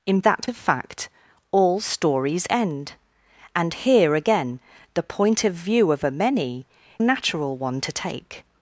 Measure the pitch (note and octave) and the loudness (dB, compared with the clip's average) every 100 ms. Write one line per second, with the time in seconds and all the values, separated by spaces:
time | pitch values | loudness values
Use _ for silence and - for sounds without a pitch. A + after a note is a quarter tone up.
0 | - F#3+ G#3 - - A#3+ - C3 - - | 2 4 4 2 -4 -4 -2 -2 -4 -12
1 | - _ _ _ _ G3 F#3 F#3 - - | -14 _ _ _ _ 2 2 2 -4 -2
2 | D#3+ C3+ C#3 F3 - A#3+ G#3 C#3+ C#3+ - | 0 0 0 -4 -2 0 0 -4 -10 -16
3 | _ _ _ _ - - E3+ - B3+ B3 | _ _ _ _ -8 -2 -2 -2 4 6
4 | D#3+ D3+ D3+ G#3 B2+ B2+ _ - _ - | 6 2 2 0 0 -8 _ -20 _ -6
5 | - - G#3 A3 G#3+ F3 F3 A#3 F#3+ C#3+ | -6 0 2 2 0 -2 0 2 4 2
6 | C#3+ C#3 A3+ C4+ C3 B2 - _ _ - | -2 0 0 0 -2 -6 -12 _ _ -2
7 | A#3 C4 - D#3+ C#3+ C3 C3 C3 - - | 0 0 -2 -4 -4 -4 -4 -4 -6 -6
8 | F3+ - - - _ _ | -6 -8 -12 -20 _ _